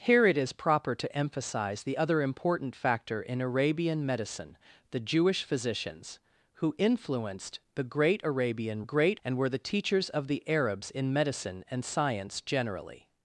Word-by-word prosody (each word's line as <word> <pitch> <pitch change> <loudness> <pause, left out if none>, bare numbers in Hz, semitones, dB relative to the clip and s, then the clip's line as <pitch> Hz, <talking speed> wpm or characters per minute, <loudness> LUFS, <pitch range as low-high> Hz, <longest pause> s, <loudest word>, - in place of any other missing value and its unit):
Here 240 -1 +8
it 185 -5 +7
is 135 -3 +1
proper 150 -6 +2
to - - -5
emphasize 120 -8 -3
the 135 -1 -3
other 160 0 +3
important 135 -1 -1
factor 115 -4 0
in 125 +3 -5
Arabian 150 +5 +1
medicine, 125 -6 -4 0.3
the 130 - -3
Jewish 165 - +3
physicians, 125 -7 -4 0.4
who 155 -2 -1
influenced 135 - -1 0.2
the 140 - -1
great 150 - +3
Arabian 115 -7 -1
great, 150 - +3
and 125 0 -2
were 135 0 +1
the 135 - -4
teachers 195 -2 +1
of 150 -2 -3
the 145 - -1
Arabs 125 -11 +1
in 135 0 -2
medicine 125 -11 -1
and 125 -1 -4
science 120 - -1
generally. 120 -9 -4
135 Hz, 155 wpm, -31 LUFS, 120-155 Hz, 0.4 s, Here